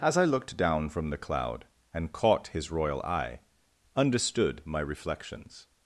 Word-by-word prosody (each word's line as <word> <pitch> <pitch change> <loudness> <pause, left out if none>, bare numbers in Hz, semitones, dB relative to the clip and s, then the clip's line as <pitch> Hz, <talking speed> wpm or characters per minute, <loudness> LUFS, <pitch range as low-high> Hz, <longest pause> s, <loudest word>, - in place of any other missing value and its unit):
As 155 +3 +4
I 180 - +8
looked 130 -5 0
down 80 -4 +2
from 80 0 -4
the 75 - -3
cloud 65 0 -4 0.3
and 85 -1 -4
caught - - +4
his 80 - -6
royal 75 -4 -1
eye, - - -3 0.5
understood 125 - +3
my 75 -1 -3
reflections. 75 0 -7
80 Hz, 155 wpm, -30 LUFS, 75-120 Hz, 0.5 s, I